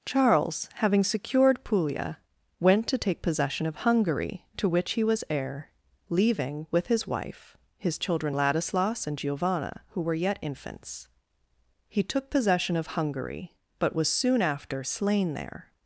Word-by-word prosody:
Charles, 240 - +3
having 200 -2 +4
secured 260 +6 +3
Puglia, 145 - -1 0.4
went 190 +6 +5
to 260 - +1
take 190 -7 -2
possession 150 -2 -1
of 160 -1 -4
Hungary, 215 - +1
to 195 - +1
which 175 +1 +1
he 225 - +1
was 220 0 +1
heir, 140 -1 -4 0.4
leaving, 170 - +1
with 170 +1 +1
his 230 -2 +1
wife, - - -7 0.2
his 175 -5 -2
children 155 -5 -1
Ladislaus 165 +9 +1
and 150 -1 -4
Giovanna, 145 +4 -2
who 180 - -4
were 165 0 -1
yet 190 +5 -1
infants. 145 -3 -9 0.8
He 200 - +1
took 270 +7 -3
possession 185 - +2
of 160 -1 -2
Hungary, 155 +2 -5 0.2
but - - 0
was 160 -2 +2
soon 250 -4 +3
after 140 -4 -2
slain 200 - 0
there. - - -10
175 Hz, 150 wpm, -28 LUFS, 150-215 Hz, 0.8 s, went